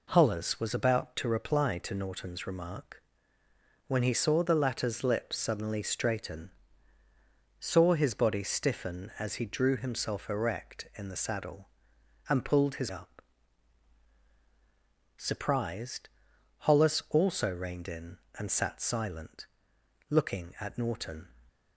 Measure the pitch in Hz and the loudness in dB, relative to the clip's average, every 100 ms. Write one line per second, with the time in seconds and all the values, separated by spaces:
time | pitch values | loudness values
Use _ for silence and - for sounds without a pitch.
0 | - 180 139 85 - - 110 110 127 127 | 6 6 8 4 -4 -4 -2 2 4 2
1 | 143 - 117 113 - 147 139 87 - 98 | 0 -6 -2 -2 2 2 2 -2 -4 -4
2 | 95 92 92 87 - 92 87 107 - - | -4 -6 -10 -8 -8 -6 -6 -10 -12 -20
3 | _ _ _ _ _ _ _ _ _ 131 | _ _ _ _ _ _ _ _ _ 2
4 | 123 117 - 156 175 160 139 123 123 113 | 2 2 4 2 4 4 2 0 -4 0
5 | 127 117 - - - 107 107 107 101 - | 2 0 0 -6 -2 -2 -2 -2 -4 0
6 | 120 113 - 80 92 - _ _ _ _ | 0 0 -6 -10 -12 -18 _ _ _ _
7 | _ _ _ _ _ _ - 165 170 165 | _ _ _ _ _ _ 2 6 6 6
8 | 143 - 113 101 98 - 143 - 92 87 | 2 4 2 2 -4 -2 -2 -2 -6 -6
9 | 98 - 107 - 110 - 131 127 127 117 | -10 -8 -8 -4 -6 0 0 2 -4 -4
10 | - 101 - 104 117 92 - - - - | -4 -6 -4 -2 0 -2 -8 -16 -14 -10
11 | 98 92 - 101 90 90 - _ _ _ | -8 -6 -4 -4 -6 -14 -18 _ _ _
12 | _ _ - 139 - 143 143 - 127 90 | _ _ -2 -2 4 2 2 -2 -6 -6
13 | - - _ _ _ _ _ _ _ _ | -14 -20 _ _ _ _ _ _ _ _
14 | _ _ _ _ _ _ _ _ _ _ | _ _ _ _ _ _ _ _ _ _
15 | _ _ - - - 139 92 95 123 - | _ _ -6 -2 0 0 0 -4 -8 -10
16 | - _ _ _ _ _ - 147 156 - | -16 _ _ _ _ _ 6 6 6 2
17 | - 151 190 - 101 90 90 87 87 82 | 0 2 2 0 -4 -2 -4 -6 -6 -8
18 | 85 87 _ - 104 - 90 - - 113 | -10 -14 _ -10 -4 -2 -2 -4 -4 -2
19 | 107 80 78 - - _ _ _ _ _ | -4 -6 -12 -16 -20 _ _ _ _ _
20 | _ 151 - 95 87 - 101 - 117 110 | _ 0 2 -6 -8 -8 -8 -4 -4 -4
21 | - 80 85 - - _ _ | -8 -10 -14 -20 -20 _ _